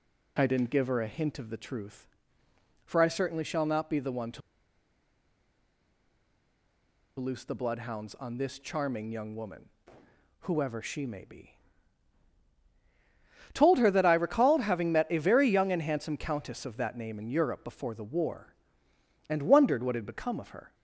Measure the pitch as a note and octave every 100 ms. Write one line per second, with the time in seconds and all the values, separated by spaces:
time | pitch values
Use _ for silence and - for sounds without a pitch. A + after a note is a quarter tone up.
0 | _ _ _ - C3+ B2+ B2 C#3+ B2+ B2
1 | A2 - D#3 C3+ A2+ A2 - A#2+ G2+ -
2 | _ _ _ _ _ _ _ _ _ E3
3 | E3 E3 F#3 D#3+ D3+ E3 D#3 D#3 - D3+
4 | C3 B2 A#2 - - _ _ _ _ _
5 | _ _ _ _ _ _ _ _ _ _
6 | _ _ _ _ _ _ _ _ _ _
7 | _ - B2+ B2 - A#2 B2 A#2 A#2 A2
8 | G#2+ - B2 A#2+ C3+ - - D#3+ C#3+ A#2
9 | A2 A2 A2 A2 G#2+ D#2+ - _ - -
10 | - _ _ _ - D#3 C3+ A2+ - -
11 | C3+ G2 - - - _ _ _ _ _
12 | _ _ _ _ _ _ _ _ _ _
13 | _ _ _ - - - D#4 D#4 A3+ F#3+
14 | F3+ E3 E3+ - C4 D#4 G#3 F3 E3+ D#3+
15 | D#3 E3 D3+ B3+ C#4 G3 F#3+ F3 D#3 D3+
16 | - D3 - D3 C#3+ A#2+ C3 A2+ A2+ A#2+
17 | A2+ G#2+ A2 D3 C#3 F#2+ B2 - C3 A2
18 | G#2 D#3+ D3+ - - _ _ _ _ _
19 | _ _ - D3+ C#3+ - C4+ B2+ B2 A#2+
20 | G#2+ - - F#3+ G2 - - _